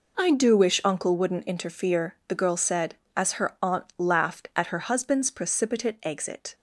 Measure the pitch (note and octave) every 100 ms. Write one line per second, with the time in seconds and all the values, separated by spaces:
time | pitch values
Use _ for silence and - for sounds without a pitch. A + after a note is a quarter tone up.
0 | _ - F#4 C4+ B3 G#3+ F#3 - G3 F#3+
1 | F3+ F3 F3+ F3+ - F3+ E3+ - F#3+ F3
2 | E3 _ - F#3 F#3 F3 - F3 E3 -
3 | _ - F#3+ - G3+ _ F#3+ F3+ - -
4 | F3 E3+ D#3 - - - F3 E3+ - B3+
5 | - C4+ C4 - F3 - A3 A3+ A#3 A3
6 | D#3+ D3 - - - -